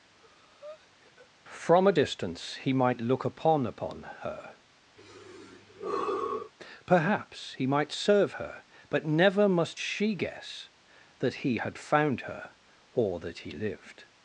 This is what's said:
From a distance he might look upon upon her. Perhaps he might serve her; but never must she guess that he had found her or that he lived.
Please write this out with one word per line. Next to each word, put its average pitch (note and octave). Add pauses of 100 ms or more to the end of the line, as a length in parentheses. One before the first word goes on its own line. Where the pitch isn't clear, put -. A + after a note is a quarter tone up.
(1500)
From F#3
a G3
distance -
he -
might B2+
look B2+
upon D3
upon D#2+ (160)
her. - (2250)
Perhaps F3
he C3
might C#3+
serve G3+
her; - (260)
but C#3+
never F#3
must E3+
she -
guess - (520)
that B2+
he A#2+
had G2+
found D3+
her - (400)
or F#2+
that E2+
he F2+
lived. F2+ (180)